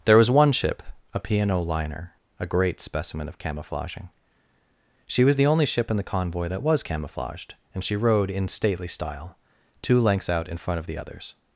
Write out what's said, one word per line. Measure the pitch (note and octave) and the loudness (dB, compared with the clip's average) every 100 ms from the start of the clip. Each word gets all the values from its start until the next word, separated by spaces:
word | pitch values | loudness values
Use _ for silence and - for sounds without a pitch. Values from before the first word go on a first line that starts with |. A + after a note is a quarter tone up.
There | - A2 | 8 6
was | A2+ | 8
one | C3 D3 | 6 6
ship, | C3 - - - - _ | 4 -2 -4 -10 -16 _
a | - | -8
P. | - G#2+ | -2 0
And | G2+ | 2
O. | F2+ | 0
liner, | E2+ D#2+ D#2 D#2 F2 _ _ _ | 0 -2 -4 -8 -12 _ _ _
a | F2+ | -2
great | F2+ F#2 - | 0 0 0
specimen | - D2+ D2+ D#2 D2 | -4 -4 -4 -6 -8
of | - | -8
camouflaging. | D#2+ D2+ D2+ D2 D#2 - E2+ _ _ _ _ _ _ _ _ _ | -8 -8 -6 -8 -6 -12 -16 _ _ _ _ _ _ _ _ _
She | - - | -4 2
was | C3 | 4
the | C#3 | 6
only | C#3+ D#3+ D3 | 4 4 2
ship | - A2+ | 0 0
in | G#2+ | -2
the | |
convoy | - F#2+ F2+ F2 E2+ | -2 -2 -2 -4 -4
that | F#2+ | -2
was | C#3+ D#3 | 0 0
camouflaged, | - D#2 C#2+ - B1 - - - _ | 0 -6 -6 -6 -8 -10 -16 -20 _
and | F#2+ | -8
she | - | -4
rode | G#2 A#2 G#2+ G2 | 0 2 2 2
in | G2 F#2+ | -2 -2
stately | - A2 F2+ F2+ | 0 0 -2 -6
style | - D#2+ D2 F2 - _ _ _ _ | -6 -6 -8 -12 -16 _ _ _ _
two | - B2 | 2 4
lengths | A2+ G2 - | 4 2 0
out | E2+ E2 | -4 -4
in | E2 | -6
front | - E2+ | -4 -4
of | |
the | E2 D#2+ | -4 -10
others. | - - - - _ | -10 -14 -16 -18 _